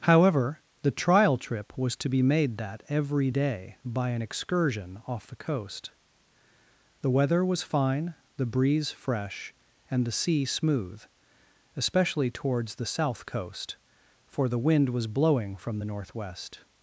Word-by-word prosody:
However, 165 -5 +6 0.2
the 140 - +3
trial 185 -3 +6
trip 110 -3 -8
was 130 -2 0
to 140 - -3
be 130 0 +3
made 140 -4 +3
that 110 -1 -8
every 145 -2 +1
day, 130 -7 -1
by 125 0 -2
an 120 -1 -2
excursion 115 - -2
off 120 -4 -6
the - - -14
coast. 125 -11 -6 1.1
The 135 - 0
weather 140 +7 +4
was 180 -3 +1
fine, 145 +3 0 0.2
the 135 - 0
breeze 135 +5 +2
fresh, 105 -7 -5 0.4
and 125 -2 +2
the 120 - -3
sea 150 +3 +1
smooth, 125 - -1 0.7
especially 165 -8 +2
towards 120 -3 -3
the 120 - -6
south 145 -3 -2
coast, - - -7 0.5
for 135 -3 0
the 120 0 -1
wind 145 -1 +4
was 120 -2 -1
blowing 115 -5 +2
from 105 +3 -6
the 105 - -5
northwest. 100 -2 -8
130 Hz, 145 wpm, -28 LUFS, 115-150 Hz, 1.1 s, However